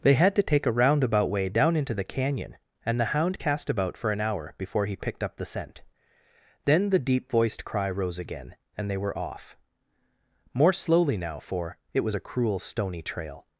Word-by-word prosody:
They 140 Hz, -, +7 dB
had 190 Hz, +7 st, +5 dB
to 205 Hz, -, +4 dB
take 150 Hz, -5 st, +2 dB
a -, -, +4 dB
roundabout 120 Hz, -3 st, +4 dB
way 95 Hz, -2 st, -1 dB
down 160 Hz, -, +4 dB
into 140 Hz, -5 st, 0 dB
the 100 Hz, -3 st, -2 dB
canyon 135 Hz, +5 st, -3 dB, 0.3 s
and 115 Hz, +1 st, 0 dB
the 120 Hz, -, +1 dB
hound 165 Hz, +5 st, +1 dB
cast 145 Hz, -1 st, -1 dB
about 95 Hz, -4 st, -1 dB
for 110 Hz, -2 st, -1 dB
an 105 Hz, -, -3 dB
hour 100 Hz, -8 st, -3 dB
before 100 Hz, +2 st, -2 dB
he 100 Hz, -, -3 dB
picked -, -, -6 dB
up -, -, -4 dB
the -, -, -5 dB
scent. -, -, -6 dB, 0.8 s
Then 180 Hz, +8 st, +4 dB
the 185 Hz, -, +5 dB
deep 130 Hz, 0 st, 0 dB
voiced 115 Hz, -3 st, +1 dB
cry 100 Hz, -2 st, -2 dB
rose 90 Hz, -2 st, -3 dB
again 90 Hz, -, -9 dB, 0.2 s
and 105 Hz, -1 st, -4 dB
they 100 Hz, -, -1 dB
were 100 Hz, +1 st, -3 dB
off -, -, -8 dB, 1.0 s
more 160 Hz, +8 st, +6 dB
slowly 165 Hz, -, +3 dB
now, 85 Hz, -5 st, -5 dB
for 85 Hz, +3 st, -6 dB, 0.2 s
it -, -, +3 dB
was 110 Hz, -2 st, -1 dB
a 100 Hz, -, -1 dB
cruel 110 Hz, -6 st, -1 dB
stony 95 Hz, -4 st, -3 dB
trail. 80 Hz, -3 st, -7 dB
115 Hz, 205 wpm, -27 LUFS, 95-145 Hz, 1.0 s, They